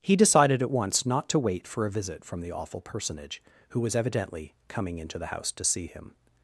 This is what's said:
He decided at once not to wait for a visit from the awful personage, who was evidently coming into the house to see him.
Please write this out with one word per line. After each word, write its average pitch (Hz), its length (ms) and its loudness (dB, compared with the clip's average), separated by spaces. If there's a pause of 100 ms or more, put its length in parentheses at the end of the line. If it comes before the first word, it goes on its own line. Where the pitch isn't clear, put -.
He 196 140 6
decided 147 460 6
at 123 100 0
once 107 340 0
not 127 240 0
to 165 100 4
wait 95 280 0
for 110 180 -2
a 104 60 -2
visit 95 340 -6
from 90 160 -8
the 87 120 -8
awful 82 280 -8
personage, - 640 -8 (280)
who 123 100 -2
was 113 140 0
evidently 98 600 -2 (140)
coming 87 300 -6
into 80 200 -10
the 82 80 -6
house 82 260 -6
to - 120 -12
see - 220 -2
him. - 280 -16 (300)